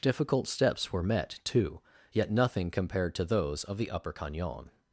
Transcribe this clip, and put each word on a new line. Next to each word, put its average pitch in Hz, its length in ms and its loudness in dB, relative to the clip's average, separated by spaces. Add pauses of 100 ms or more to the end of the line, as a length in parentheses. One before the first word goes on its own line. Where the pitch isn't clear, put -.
Difficult 135 460 2
steps - 440 2
were 90 120 0
met, 98 400 0
too, 90 380 2 (320)
yet 107 180 2
nothing 104 400 2
compared 90 460 0
to 90 80 0
those 80 400 0
of 98 120 -6
the 107 140 -4
upper 87 220 -6
cañon. 73 560 -6 (240)